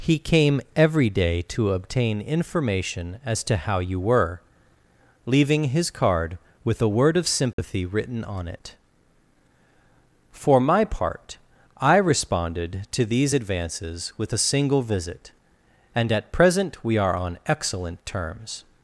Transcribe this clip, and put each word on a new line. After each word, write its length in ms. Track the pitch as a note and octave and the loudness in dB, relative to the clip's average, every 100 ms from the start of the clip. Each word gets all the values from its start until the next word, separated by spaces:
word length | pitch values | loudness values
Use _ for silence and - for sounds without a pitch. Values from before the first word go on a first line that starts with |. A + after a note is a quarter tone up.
He 160 | - D#3 | 2 0
came 440 | - E3 D3 C#3 - | 4 4 4 2 -2
every 360 | - D#3 D#3 A#2 | 2 4 4 2
day 340 | G2 E2+ E2+ - | 2 0 0 -4
to 240 | - G#2 | -2 0
obtain 480 | F#2 F#2 C3 A#2 G#2+ | 0 -2 -2 0 -2
information 960 | G#2+ D#3+ E3 F3 B2+ F#2+ F#2 - F2 F2+ | -2 -4 -2 -2 0 -2 -4 -8 -10 -10
as 200 | A2+ A2 | -6 -6
to 120 | - | 0
how 220 | A2+ - F#2+ | -2 0 -2
you 220 | F2+ F#2 | -2 -2
were, 420 | G2 B2 E2+ F2 _ _ _ _ _ _ _ _ - | 2 2 2 -4 _ _ _ _ _ _ _ _ 0
leaving 380 | C#3 C#3+ D3+ | 2 4 2
his 260 | D3+ D3+ E3+ | 2 -2 -4
card 480 | - A#2 E2+ E2 F2 _ _ | 0 2 2 -2 -8 _ _
with 160 | A#2 G#2+ | -4 0
a 60 | A2+ | 0
word 300 | G#2 D3 E3+ | 4 2 2
of 100 | D#3+ | -2
sympathy 580 | - B2+ - - G2 | -2 -2 -2 -6 -4
written 380 | F2+ G#2 - A#2 | -2 -4 -4 -8
on 240 | - G2 E2+ | -8 -8 -8
it. 260 | - - - _ _ _ _ _ _ _ _ _ _ _ _ _ _ _ | -12 -16 -20 _ _ _ _ _ _ _ _ _ _ _ _ _ _ _
For 280 | - - C3 | -6 4 4
my 260 | C3 F#3+ | 4 2
part, 520 | A3 - E2+ - - - _ _ _ - | 0 -2 -4 -6 -16 -20 _ _ _ -2
I 180 | C3+ F#3 | 4 4
responded 880 | F3+ C3 - F2+ E2+ E2+ E2+ F#2+ G2 | 4 0 0 -2 -2 -4 -6 -8 -8
to 120 | - | -4
these 300 | A2 A#2+ C#3+ | 0 2 2
advances 800 | C3+ G2+ F2+ E2+ - E2 E2+ - - | 0 -2 -4 -4 -6 -10 -8 -10 -8
with 160 | G#2+ | -4
a 60 | A#2 | -2
single 420 | - C#3 C#3+ C#3 | 0 0 2 0
visit; 520 | A#2 G2 E2+ E2+ - _ _ _ _ _ _ | 0 -2 -4 -12 -18 _ _ _ _ _ _
and 160 | A#2 A#2 | -4 0
at 180 | G#2+ - | 0 -2
present 460 | - F3 F3 F#3 - | 4 4 4 -2 -4
we 140 | A#2 G#2+ | 0 2
are 180 | G2 | 2
on 240 | F2+ F2+ F2 - | 0 -4 -6 -4
excellent 600 | D3+ - F#2 F2 E2+ - | -4 -4 -6 -8 -8 -8
terms." 580 | G2+ E2 G2+ A2 - - _ | -6 -6 -10 -14 -16 -18 _